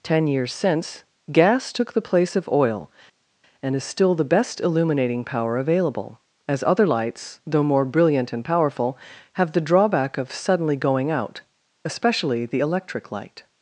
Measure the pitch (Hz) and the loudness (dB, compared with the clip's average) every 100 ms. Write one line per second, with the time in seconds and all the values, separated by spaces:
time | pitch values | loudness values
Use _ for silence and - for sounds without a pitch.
0 | - 160 156 135 123 - 185 156 - - | 0 0 2 0 -2 -2 0 0 -4 -16
1 | _ _ - 147 180 254 - - 233 226 | _ _ 0 4 4 2 -2 -4 -2 -2
2 | - 180 175 196 170 139 127 107 76 _ | 0 0 2 -2 0 2 2 0 -10 _
3 | - _ _ _ _ _ 135 135 - - | -20 _ _ _ _ _ -4 -4 -4 0
4 | 190 170 135 180 247 - 180 160 165 143 | 2 2 2 2 0 -2 0 2 2 2
5 | 127 120 120 123 117 120 135 175 170 113 | 0 -2 -4 -4 -2 -2 0 0 0 -4
6 | 101 113 _ _ - 139 - 185 196 117 | -10 -16 _ _ -4 -2 2 2 4 2
7 | 113 - - - - 151 147 139 131 151 | -2 -6 -18 -16 -2 0 4 2 2 4
8 | 170 139 120 117 120 170 147 131 120 127 | 4 4 0 -6 -2 0 0 0 -4 -4
9 | - - _ - 175 170 156 180 214 170 | -18 -20 _ -2 0 0 2 4 4 2
10 | 135 - 123 - - 180 160 139 143 135 | -2 -4 -8 -6 -2 0 0 0 0 0
11 | 139 151 107 - _ _ _ _ 160 - | 0 -2 -4 -10 _ _ _ _ -10 -2
12 | 233 220 156 117 120 131 147 180 - 113 | -2 0 -2 -2 -2 -2 0 -2 -4 -12
13 | - 104 - - _ _ | -8 -12 -12 -20 _ _